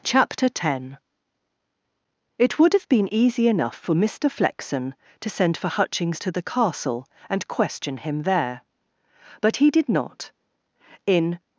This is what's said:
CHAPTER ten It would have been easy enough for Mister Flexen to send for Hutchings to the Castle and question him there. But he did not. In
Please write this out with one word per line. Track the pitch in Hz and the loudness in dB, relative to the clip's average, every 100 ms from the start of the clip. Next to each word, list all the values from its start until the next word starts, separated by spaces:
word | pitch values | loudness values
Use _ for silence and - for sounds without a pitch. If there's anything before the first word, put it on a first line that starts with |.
CHAPTER | - 262 247 - 262 | 2 2 0 0 -2
ten | - 170 131 131 135 _ _ _ _ _ _ _ _ _ _ _ _ _ - | 0 -2 -2 -6 -16 _ _ _ _ _ _ _ _ _ _ _ _ _ 0
It | 240 - | 0 4
would | 330 | 4
have | 403 - | 4 4
been | 233 196 | 2 2
easy | 220 247 233 233 | 2 2 4 2
enough | 202 117 | 2 0
for | - - | -4 -2
Mister | 165 214 - 285 | 0 0 0 -4
Flexen | - 175 - - 135 131 - _ _ | 0 -2 -2 -6 -6 -6 -10 _ _
to | 214 | -10
send | - 175 165 | 0 0 0
for | 175 | -4
Hutchings | - - - 170 160 | -2 -2 -2 -4 -4
to | 190 | -4
the | 175 | -6
Castle | - 254 208 - 143 120 127 _ - | -6 -2 -2 -2 -6 -6 -8 _ -8
and | 190 - | -8 -6
question | - 185 - - 135 | -4 -4 -4 -10 -8
him | 156 147 | -6 -4
there. | 156 185 123 123 _ _ _ _ _ _ - - | -2 0 -2 -8 _ _ _ _ _ _ -20 -2
But | 214 | -2
he | - 294 | 4 4
did | 320 294 | 4 2
not. | 170 123 - - _ _ _ _ _ _ - - | 0 -2 -10 -20 _ _ _ _ _ _ -8 0
In | 180 165 175 _ | 2 2 -4 _